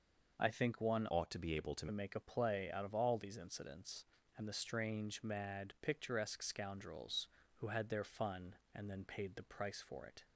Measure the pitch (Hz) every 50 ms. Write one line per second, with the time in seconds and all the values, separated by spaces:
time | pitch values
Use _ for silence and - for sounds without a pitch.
0 | _ _ _ - - _ - - 110 113 - - 123 120 113 - 110 113 113 113
1 | 110 - - 85 85 - - 92 85 82 78 78 73 80 71 - - 78 107 104
2 | 101 95 - 104 - - - 127 120 113 101 98 95 85 82 98 101 98 101 107
3 | 120 123 120 107 98 101 101 113 85 101 - - - - 69 87 - - - -
4 | - _ - - _ _ _ - 107 107 101 - - - - 113 110 110 110 107
5 | 107 107 107 - - 110 104 101 101 101 98 98 98 101 - _ - - 147 -
6 | - - 123 110 107 - - - - - - - 104 98 98 98 95 87 78 -
7 | 58 - - - - - - - - _ - - 113 107 107 113 110 107 110 107
8 | 101 - - - 113 104 92 90 90 90 101 - _ _ - - 104 101 98 95
9 | 95 - - - 101 95 92 - 95 - - - 101 101 - - - - 71 67
10 | 60 - - - - - _